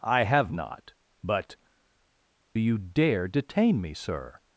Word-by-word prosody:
"I 125 -1 +4
have 140 +4 +3
not, 80 -5 -9 0.3
but" - - -2 1.0
"You 115 +1 +2
dare 100 - +1
detain 175 - +2
me, 80 -5 -8
sir?" - - -8
115 Hz, 120 wpm, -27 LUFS, 90-145 Hz, 1.0 s, I